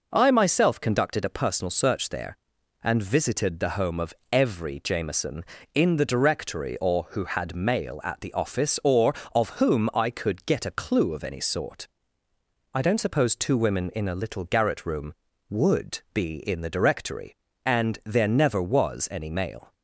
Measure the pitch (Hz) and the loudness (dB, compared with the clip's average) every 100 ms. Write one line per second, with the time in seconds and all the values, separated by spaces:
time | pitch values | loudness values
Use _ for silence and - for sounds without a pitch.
0 | _ - 262 247 190 - 226 - 117 104 | _ 4 6 6 4 4 2 2 0 0
1 | 98 107 98 - 117 - 92 - 135 110 | 0 -2 -4 -2 -2 -2 -4 0 0 0
2 | - 64 50 - _ _ _ _ - 117 | -4 -6 -8 -14 _ _ _ _ 0 0
3 | 95 139 143 107 98 85 87 101 92 82 | 2 0 2 0 -2 -2 -4 0 -2 -2
4 | 85 - _ 127 131 87 80 71 - 87 | -4 -8 _ 2 2 -2 -6 -6 -2 -2
5 | 80 - 71 76 - - - - 175 160 | -2 -4 -6 -8 -12 -20 -4 2 2 2
6 | 143 123 143 151 - 82 67 62 92 87 | 2 4 2 2 -6 -6 -6 -2 2 0
7 | - 107 90 - 87 82 101 120 65 71 | -2 -6 -4 -4 -4 -2 -2 -2 -4 -8
8 | 87 - - 90 82 - 147 - 143 127 | -8 -8 -6 -4 -4 -2 -2 0 4 4
9 | 117 - - 120 113 - 269 131 107 - | 4 0 -2 -2 -2 0 2 4 2 0
10 | 117 - 107 92 - 143 - - - 254 | -2 -2 -2 -2 -2 -2 -2 -6 0 0
11 | 110 76 69 67 - - 71 - - _ | 2 -2 -6 -6 -4 -4 -6 -10 -18 _
12 | _ _ _ _ _ _ _ 131 156 220 | _ _ _ _ _ _ _ 0 2 2
13 | 196 151 120 - - 127 110 95 90 110 | 0 2 2 2 0 2 4 2 -2 -2
14 | 101 90 110 - 87 113 107 - 85 76 | -2 -2 -4 -6 0 0 0 -2 -4 -4
15 | 76 - _ _ _ 104 170 - - - | -6 -14 _ _ _ 0 2 2 -2 -12
16 | _ 110 85 78 - 85 82 90 120 - | _ -4 -2 -4 -4 -4 -2 2 2 2
17 | - 53 50 _ _ _ 131 120 113 110 | -6 -10 -12 _ _ _ 0 2 0 -2
18 | - 104 107 120 151 101 90 135 82 58 | -2 2 4 4 4 2 0 2 0 -2
19 | - 87 78 85 87 55 - _ | -6 -6 -4 -4 -4 -8 -18 _